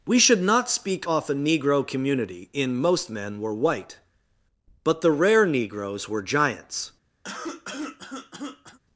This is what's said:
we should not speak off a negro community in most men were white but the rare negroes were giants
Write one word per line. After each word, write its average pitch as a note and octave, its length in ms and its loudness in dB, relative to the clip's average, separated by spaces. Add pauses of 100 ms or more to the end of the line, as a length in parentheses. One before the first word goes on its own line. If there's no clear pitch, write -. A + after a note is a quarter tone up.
we A3+ 120 4
should A#3 240 6
not G#3+ 280 2
speak - 400 -4
off D#3+ 220 0
a D3 40 0
negro C#3+ 520 2
community B2 680 -4
in C3 240 -2
most E3 320 0
men G#2 320 -8
were G#2+ 120 -4
white A#2 460 -2 (880)
but D#3+ 160 2
the E3+ 100 6
rare G3+ 340 6
negroes G#2 640 -2
were G#2+ 140 -4
giants A#2+ 720 -2 (2000)